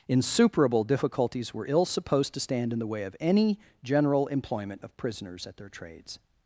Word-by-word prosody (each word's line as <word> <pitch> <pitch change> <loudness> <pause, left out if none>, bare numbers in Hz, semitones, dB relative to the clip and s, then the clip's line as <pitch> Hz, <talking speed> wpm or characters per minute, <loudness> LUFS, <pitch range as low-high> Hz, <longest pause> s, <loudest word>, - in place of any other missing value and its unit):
Insuperable 130 - +4
difficulties 125 -2 -2
were 110 - -8
ill 165 +6 +3
supposed 145 -7 -1
to 140 - -6
stand 120 -3 -2
in 115 - -3
the 115 - -4
way 105 -1 -5
of 95 -1 -10
any 205 +5 +3 0.2
general 140 +1 +2
employment 105 -7 -6
of 115 - -17
prisoners 100 -7 -8
at 95 - -17
their 100 -1 -17
trades. 85 -4 -15
125 Hz, 175 wpm, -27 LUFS, 110-145 Hz, 0.2 s, Insuperable